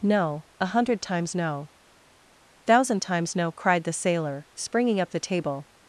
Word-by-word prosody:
"No! 170 -8 +2
a 185 - +1
hundred 235 +1 +1
times 170 -2 -3
no! 155 -4 -3 1.0
thousand 235 -2 +6
times 170 -3 -1
no!" 170 -3 0
cried 175 0 +2
the 170 - -3
sailor, 160 -4 -1
springing 230 -4 +1
up 180 - -1
the 170 - -3
table. 150 -7 -4
175 Hz, 155 wpm, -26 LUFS, 160-200 Hz, 1.0 s, thousand